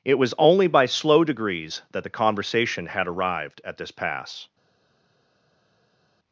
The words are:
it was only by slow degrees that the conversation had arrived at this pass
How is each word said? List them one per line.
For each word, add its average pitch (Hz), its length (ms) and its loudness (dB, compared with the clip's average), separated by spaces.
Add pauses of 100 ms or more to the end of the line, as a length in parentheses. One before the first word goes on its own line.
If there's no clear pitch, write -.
it 131 140 2
was 123 220 2
only 180 260 6
by 147 220 4
slow 151 360 4
degrees 104 680 -4
that 92 140 -8
the 95 60 -12
conversation 107 800 -2
had 92 180 -4
arrived 87 600 -4
at 87 100 -12
this 80 160 -12
pass - 580 -10 (1800)